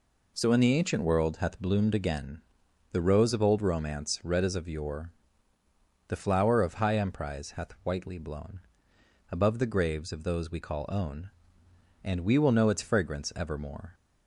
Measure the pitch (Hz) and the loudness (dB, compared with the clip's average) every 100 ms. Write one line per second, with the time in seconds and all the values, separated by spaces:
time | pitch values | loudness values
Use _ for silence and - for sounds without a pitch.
0 | _ _ _ - 117 120 123 139 175 - | _ _ _ -2 2 4 4 4 0 0
1 | 82 82 80 76 95 - 90 101 107 107 | 2 2 2 0 -4 -2 0 2 2 0
2 | 92 76 67 78 _ _ _ _ _ 92 | -2 -4 -6 -14 _ _ _ _ _ 0
3 | 87 101 117 113 104 104 101 82 76 73 | 4 6 4 4 2 4 2 0 -2 -6
4 | 73 - 85 87 95 92 82 78 73 73 | -6 -8 0 0 2 -2 -6 -6 -6 -6
5 | 85 _ _ _ _ _ _ _ _ _ | -10 _ _ _ _ _ _ _ _ _
6 | _ 98 101 95 104 117 87 - 107 107 | _ -6 0 2 4 2 0 0 0 2
7 | 98 - 73 71 73 - 85 - - 92 | -2 -4 -8 -8 -10 -10 -12 -8 -4 -4
8 | 90 90 78 73 - 98 - _ _ _ | -6 -10 -8 -10 -12 -16 -20 _ _ _
9 | _ _ _ 87 104 117 123 101 82 78 | _ _ _ 2 2 2 -2 2 0 -2
10 | 78 80 85 85 80 82 - 76 - 101 | -8 -6 -2 -2 -4 -8 -6 -6 -2 -2
11 | 82 73 95 _ _ _ _ _ _ _ | -2 -6 -12 _ _ _ _ _ _ _
12 | - 90 87 135 147 113 110 101 - 110 | -4 -2 2 4 6 6 4 2 2 0
13 | 80 73 - - 82 73 73 71 82 _ | 2 -6 -8 -6 -4 -4 -6 -10 -14 _
14 | _ _ | _ _